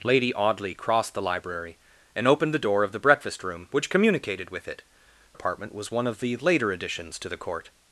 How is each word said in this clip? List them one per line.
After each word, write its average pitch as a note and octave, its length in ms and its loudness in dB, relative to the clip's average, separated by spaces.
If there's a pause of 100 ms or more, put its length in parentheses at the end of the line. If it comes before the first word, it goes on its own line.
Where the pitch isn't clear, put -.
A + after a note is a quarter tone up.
Lady B2 300 4
Audley G2+ 400 0
crossed A2+ 400 0
the G#2 80 -4
library, F2+ 560 -6 (380)
and A#2 120 2
opened D3+ 260 4
the D3+ 60 -2
door G#2 240 2
of G2 80 -2
the G#2+ 80 -8
breakfast C#3 440 2
room, F2+ 280 -8
which D3 180 0
communicated D3 600 2
with F2+ 180 -8
it. - 160 -12 (480)
Apartment F#2 440 -6
was G#2 160 -8
one A#2+ 160 0
of A2+ 120 -4
the A#2+ 180 -2
later C3+ 340 2
additions F2 480 -6
to F#2 100 -8
the E2+ 80 -6
Court. E2 320 -8 (220)